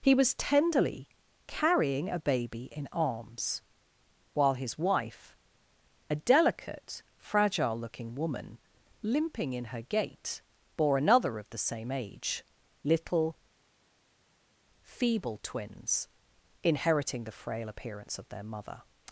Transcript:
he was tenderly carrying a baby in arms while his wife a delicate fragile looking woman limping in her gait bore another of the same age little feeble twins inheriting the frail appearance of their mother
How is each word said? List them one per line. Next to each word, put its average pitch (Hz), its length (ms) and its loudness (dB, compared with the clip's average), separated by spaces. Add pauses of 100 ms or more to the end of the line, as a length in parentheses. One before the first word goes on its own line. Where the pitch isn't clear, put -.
he 269 140 6
was 254 180 6
tenderly 285 720 2 (380)
carrying 180 640 2
a 175 100 -2
baby 123 520 -2
in 143 200 -8
arms 117 680 -2 (720)
while 139 220 4
his 123 220 -6
wife 156 600 -2 (720)
a 156 60 2
delicate - 880 2 (160)
fragile 180 580 2
looking 117 380 -8
woman 131 420 -4 (460)
limping 233 500 -2
in 123 120 -4
her 117 160 -6
gait - 600 -4 (340)
bore 147 220 4
another 165 400 4
of 104 140 -10
the 113 60 -8
same 113 340 -2
age 120 520 -6 (400)
little 160 520 2 (1500)
feeble 196 580 -2
twins - 680 -6 (540)
inheriting 147 640 2
the 110 60 -8
frail 113 380 -8
appearance 107 480 -10
of - 140 -14
their 101 120 -10
mother 107 380 -10 (320)